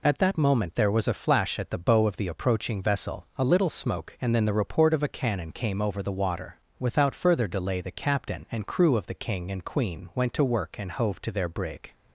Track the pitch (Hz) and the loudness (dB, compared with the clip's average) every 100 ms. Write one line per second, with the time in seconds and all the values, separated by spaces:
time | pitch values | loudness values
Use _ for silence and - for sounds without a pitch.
0 | 151 143 185 190 143 131 90 - 104 110 | 0 2 0 2 2 2 0 0 2 2
1 | 113 104 - 131 95 - 95 90 87 113 | 0 -2 2 2 2 -4 -4 -2 4 4
2 | 110 - 92 80 127 113 - 104 98 101 | 4 0 -4 -2 0 0 0 -2 0 0
3 | - 107 - - 127 185 185 - 127 90 | -2 -6 -10 -2 2 2 2 0 -2 -2
4 | - - 123 113 107 104 101 - 160 151 | -6 -4 0 2 2 0 0 2 4 4
5 | 147 - 123 98 82 - 117 98 107 98 | -2 -2 -2 -2 -6 -4 -2 0 -2 -2
6 | 98 95 98 90 - - _ _ 123 143 | -4 0 0 -2 -8 -16 _ _ -2 2
7 | 143 - 180 156 104 95 92 92 90 - | 2 2 2 2 0 0 -2 -2 -4 -4
8 | 143 143 - 90 - 113 107 - 175 117 | -2 -2 -4 -8 -6 -6 -4 2 4 4
9 | - - - 95 90 95 - 147 110 80 | 0 -8 -4 -4 -2 -6 -2 -2 -2 -4
10 | - - 127 - 135 117 80 - 95 - | -6 -2 -2 0 0 0 -2 -6 -8 -2
11 | 110 92 - 98 87 82 85 71 - _ | -2 -2 -4 -2 -2 -2 -6 -8 -16 _
12 | _ | _